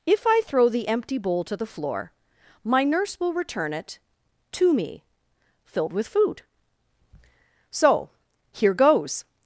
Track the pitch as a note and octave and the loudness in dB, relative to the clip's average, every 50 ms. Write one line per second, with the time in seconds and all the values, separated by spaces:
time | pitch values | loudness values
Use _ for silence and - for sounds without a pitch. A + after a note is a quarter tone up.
0 | _ D#4 G4+ G#4 - A4+ A4+ A4+ G#4+ - C#4 C4 A#3+ A#3+ A3 A#3+ A3 G#3 A3 A#3+ | _ 0 0 2 2 2 2 2 0 0 2 2 2 2 2 -2 -2 -2 -4 -4
1 | A3+ - C4+ B3+ F#3+ F#3+ F3 F3 E3+ - G#3+ F3+ A3 G#3+ - - D3 C#3 A#2 F#2+ | -4 -6 -8 -4 -2 -2 -2 -2 -2 -6 -6 -8 -8 -10 -8 -8 -6 -4 -4 -6
2 | F2 - _ _ _ _ _ _ _ _ _ _ _ G#3+ B3 C4 C#4 C#4+ D4+ F4 | -8 -10 _ _ _ _ _ _ _ _ _ _ _ 0 0 0 2 2 0 -2
3 | G4+ - - _ F4 F4 D#4+ F4 F4 - - G3+ D#3+ D3+ D3+ D#3 - - - _ | -2 -4 -6 _ -4 -4 -2 -4 -6 -6 -6 -6 -6 -4 -6 -8 -10 -12 -20 _
4 | _ _ _ _ _ _ _ _ _ _ - - F4+ F4+ D#4+ A3+ D#3+ - - E3 | _ _ _ _ _ _ _ _ _ _ -2 0 2 2 2 2 -2 -4 -10 -16
5 | _ _ _ _ _ _ _ _ _ _ _ _ _ _ - F#3+ D#3 - D#3 G3 | _ _ _ _ _ _ _ _ _ _ _ _ _ _ -4 -4 -4 -2 -4 -6
6 | A3 - - G4+ G#4+ - - - _ _ _ _ _ _ _ _ _ _ _ _ | -6 -2 2 2 2 2 0 -8 _ _ _ _ _ _ _ _ _ _ _ _
7 | _ _ - - _ _ _ _ _ _ _ _ _ _ - - D#4 C#4+ G#3+ - | _ _ -20 -20 _ _ _ _ _ _ _ _ _ _ -2 4 4 4 4 4
8 | C#3 - _ _ _ _ _ _ _ _ _ - A3+ G3 F#3 F3+ C4 D4 D#4 G#3 | -2 -10 _ _ _ _ _ _ _ _ _ 0 0 0 4 4 4 6 6 4
9 | D3 C#3 - - - _ _ _ _ | 0 -4 -10 -12 -14 _ _ _ _